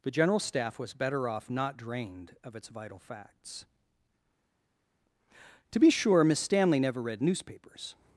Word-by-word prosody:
The 135 Hz, -, -5 dB
General 160 Hz, -, +2 dB
Staff 120 Hz, -, -5 dB
was -, -, -10 dB
better 130 Hz, -1 st, -3 dB
off 110 Hz, +1 st, -9 dB
not 135 Hz, +1 st, -4 dB
drained 115 Hz, -7 st, -11 dB
of 125 Hz, -3 st, -18 dB
its 110 Hz, -1 st, -15 dB
vital 110 Hz, -4 st, -15 dB
facts. -, -, -16 dB, 2.1 s
To 230 Hz, -, -2 dB
be 325 Hz, -, +9 dB
sure, 195 Hz, -, +4 dB
Miss 155 Hz, -3 st, +3 dB
Stanley 190 Hz, -8 st, +2 dB
never 130 Hz, -1 st, -2 dB
read 115 Hz, 0 st, -8 dB
newspapers. 175 Hz, +4 st, -5 dB
130 Hz, 145 wpm, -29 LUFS, 115-160 Hz, 2.1 s, be